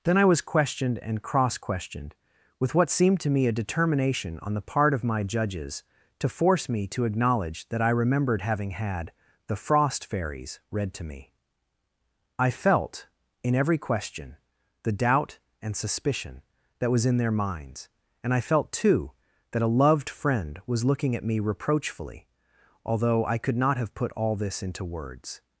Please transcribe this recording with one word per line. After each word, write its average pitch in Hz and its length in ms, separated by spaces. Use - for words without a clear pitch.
Then 180 140
I 196 80
was 175 160
questioned 135 580
and 110 220
cross 131 360
questioned 82 580
with 131 160
what 170 140
seemed 185 300
to 147 100
me 135 180
a 117 40
determination 131 880
on 104 140
the 104 80
part 147 320
of 120 100
my 110 200
judges 95 600
to 131 100
force 175 400
me 104 180
to 120 180
acknowledge 110 640
that 113 120
I 113 80
remembered 120 520
having 101 300
had 90 400
"The 110 100
Frost 147 500
Fairies" 73 540
read 101 240
to - 80
me. 69 300
I 127 100
felt - 580
in 123 100
every 143 240
question 78 600
the 110 80
doubt 123 460
and 104 140
suspicion - 680
that 120 120
was 120 140
in 123 120
their 117 140
minds, 90 580
and 127 100
I 123 80
felt, 151 300
too, 110 400
that 110 100
a 113 160
loved 147 320
friend 98 560
was 120 200
looking 135 300
at - 80
me 110 160
reproachfully, 101 880
although 113 420
I 117 120
could 120 200
not 131 200
have 123 160
put - 200
all 110 220
this 101 280
into 92 200
words. 73 580